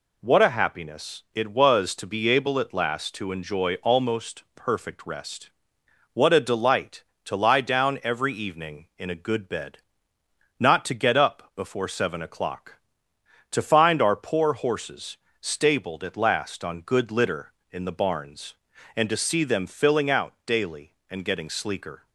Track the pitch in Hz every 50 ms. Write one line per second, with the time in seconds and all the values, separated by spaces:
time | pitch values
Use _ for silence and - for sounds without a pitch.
0 | _ _ _ _ - 107 147 185 220 185 123 113 98 82 - 90 82 76 78 78
1 | - - - - _ _ _ 110 110 107 104 127 139 139 123 107 92 90 - -
2 | - 92 107 110 110 113 123 139 131 139 139 135 117 - - 92 85 78 78 78
3 | - - - - 104 95 95 92 90 - 104 95 92 90 90 - - 117 123 131
4 | 131 120 117 113 - - - - _ _ _ - - 127 113 95 - - 78 -
5 | - 87 78 73 - - - - - _ _ _ _ _ _ _ _ _ _ _
6 | _ _ _ 117 135 165 170 151 120 123 120 113 113 127 131 104 - - - -
7 | _ _ _ _ _ - 107 98 107 113 131 139 127 110 127 127 131 139 139 127
8 | - 117 120 117 131 139 117 101 107 98 80 82 80 78 73 73 80 _ _ _
9 | 98 90 87 82 _ 113 110 110 98 _ 95 80 71 69 - _ _ _ _ _
10 | _ _ _ _ _ _ _ _ _ _ _ _ 117 131 165 165 - - 143 107
11 | 135 123 120 139 143 127 - - - _ _ - 95 - - 101 95 87 - -
12 | 101 90 82 82 82 78 - - 95 78 65 - _ - - _ _ _ _ _
13 | _ _ _ _ _ _ _ _ _ _ - - - - 160 151 160 170 170 143
14 | 117 104 101 - - - - 160 160 151 135 - - 123 110 92 - - 69 -
15 | - - - _ _ _ _ _ - - - - - 151 151 127 90 87 82 76
16 | 92 87 - 104 110 110 92 80 - - - - - 87 85 85 85 - 127 127
17 | 120 101 107 117 123 95 80 73 71 - _ _ _ _ - 90 90 90 85 85
18 | 101 95 87 76 71 71 73 - - - - _ _ _ _ - - - - 113
19 | 113 101 110 - - - - 165 160 127 117 98 92 87 - - 147 147 151 151
20 | 143 139 139 120 90 - _ _ _ - 117 113 104 85 80 73 73 78 _ _
21 | _ _ 92 95 90 101 95 85 80 76 - - - 107 98 92 - - 69 -
22 | _ _